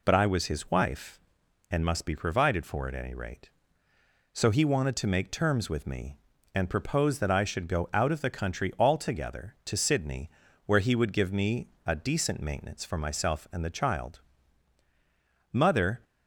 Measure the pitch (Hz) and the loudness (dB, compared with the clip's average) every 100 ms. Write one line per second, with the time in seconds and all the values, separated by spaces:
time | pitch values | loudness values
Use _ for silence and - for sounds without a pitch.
0 | - 92 104 92 - 73 - 185 143 65 | 6 6 6 2 0 -4 0 0 0 -4
1 | - - _ _ _ _ _ 85 82 82 | -12 -20 _ _ _ _ _ 0 0 0
2 | - 76 85 85 147 92 - 76 65 65 | -4 -4 -2 2 2 0 -4 -6 -6 -8
3 | 64 62 58 58 - _ _ _ _ _ | -10 -10 -12 -14 -20 _ _ _ _ _
4 | _ _ _ - 117 110 151 135 135 - | _ _ _ 0 2 4 2 2 0 0
5 | 107 92 95 - 160 131 - 76 - 64 | 0 0 0 -2 0 0 -2 -4 -4 -8
6 | 58 - _ _ _ 98 90 104 - 143 | -8 -14 _ _ _ -2 0 -2 -2 0
7 | 147 135 98 95 101 - 87 90 - 98 | 0 0 2 2 2 -4 -2 -2 0 0
8 | 131 156 127 - 98 - 95 - 123 156 | 0 0 -4 -4 -4 -2 -4 4 4 4
9 | - 98 62 60 90 _ - 104 - 139 | -2 -4 -6 -8 -14 _ -8 -4 0 0
10 | 73 65 69 _ _ _ - 104 104 120 | -2 -8 -10 _ _ _ 2 4 4 2
11 | 117 101 92 101 101 120 - _ - 80 | 2 2 0 2 0 -2 -6 _ -4 -2
12 | 131 160 - - 76 71 104 113 - 87 | -2 -2 -2 -2 -4 -6 -10 -12 -6 -4
13 | 76 - 90 78 - 87 82 - 139 80 | -4 -2 0 -2 -4 -6 -6 -2 -2 -2
14 | 62 - _ _ _ _ _ _ _ _ | -6 -14 _ _ _ _ _ _ _ _
15 | _ _ _ _ _ 117 170 139 87 120 | _ _ _ _ _ 4 4 4 2 0
16 | _ _ | _ _